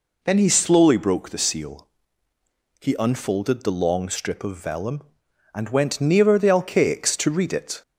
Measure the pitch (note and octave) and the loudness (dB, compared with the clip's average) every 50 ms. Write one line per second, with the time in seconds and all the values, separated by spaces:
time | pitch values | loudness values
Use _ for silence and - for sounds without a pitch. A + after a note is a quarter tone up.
0 | _ _ _ _ _ F3 F#3+ G3+ G#3 F3 - - - - E3+ E3+ E3 D#3+ B2+ G2 | _ _ _ _ _ 0 2 4 4 4 2 2 2 4 6 6 8 6 6 4
1 | D#2 G2 F#2 F2 - - - - - - - D#2+ D2+ C#2 C#2+ - _ _ _ _ | 2 0 -2 -2 -4 -10 -8 -4 -4 -4 -4 -6 -10 -10 -14 -18 _ _ _ _
2 | _ _ _ _ _ _ _ _ _ _ _ _ _ _ _ _ - C#3+ A#2+ - | _ _ _ _ _ _ _ _ _ _ _ _ _ _ _ _ -4 -4 -2 -2
3 | A2 A#2 B2+ - - - G2 G2 G2+ - B2+ A#2 - G#2 F#2+ F2 F2 E2+ F2 F#2 | -2 -2 -2 -4 -4 -4 -4 -2 -2 -2 -4 -2 -2 -4 -2 0 0 0 0 -2
4 | F#2 F#2 - - - G2+ F2 - - G2+ F#2+ F2 - E2 D#2 E2 F#2+ A2+ C#3+ D3 | -4 -6 -8 -8 -6 -8 -8 -6 -8 -10 -10 -8 -10 -8 -8 -6 -6 -8 -8 -10
5 | - _ _ _ _ _ _ _ _ _ - G#2 A2 G#2+ B2 C3+ C#3+ C3+ - - | -12 _ _ _ _ _ _ _ _ _ -10 -10 -8 -2 -2 -2 -2 -2 -4 -2
6 | C#3 D3 E3+ G3+ G#3 G#3 G#3 G3+ G3+ G3+ F#3 F#3 F3 - - G3 C#3 E2+ C#2+ - | 0 2 4 4 4 4 4 4 4 2 2 2 0 0 0 2 2 2 0 -4
7 | - - - - - D#3 D3+ F3 F#3 - E2 D2 - - - - _ _ _ | -4 -6 -4 -2 -2 -2 0 0 -2 -2 -4 -6 -6 -8 -14 -16 _ _ _